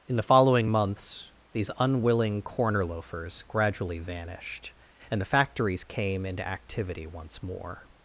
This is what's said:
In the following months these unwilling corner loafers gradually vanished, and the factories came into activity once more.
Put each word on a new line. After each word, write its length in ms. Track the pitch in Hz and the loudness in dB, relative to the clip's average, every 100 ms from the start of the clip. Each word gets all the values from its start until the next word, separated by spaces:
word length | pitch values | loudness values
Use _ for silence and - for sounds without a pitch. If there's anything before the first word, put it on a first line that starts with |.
| - | 0
In 80 | |
the 80 | 120 | -2
following 460 | - 131 131 123 110 | 6 8 8 6 4
months 600 | 110 101 98 - - - - _ | 4 2 0 -4 -6 -10 -20 _
these 180 | 113 101 - | -4 -4 0
unwilling 640 | 131 135 117 117 110 104 | 2 4 4 4 2 -2
corner 440 | - - 113 104 87 | -4 -2 0 2 0
loafers 580 | 82 - 85 85 - - | -4 -8 -10 -4 -6 -2
gradually 500 | 110 107 98 92 85 | 2 2 0 -4 -4
vanished, 760 | 82 87 85 92 - - - - - _ - | -6 -8 -10 -12 -12 -12 -14 -18 -20 _ -4
and 120 | 110 | -2
the 40 | 95 | 2
factories 600 | 139 143 - 110 92 - | 4 2 0 0 0 -4
came 400 | - 101 95 95 | -2 -2 -2 -4
into 200 | 92 95 | -6 -6
activity 640 | 95 - - 92 82 80 | -8 -6 -4 -4 -6 -10
once 340 | 85 80 - | -12 -8 -8
more. 460 | 92 90 87 95 - _ | -6 -8 -10 -12 -16 _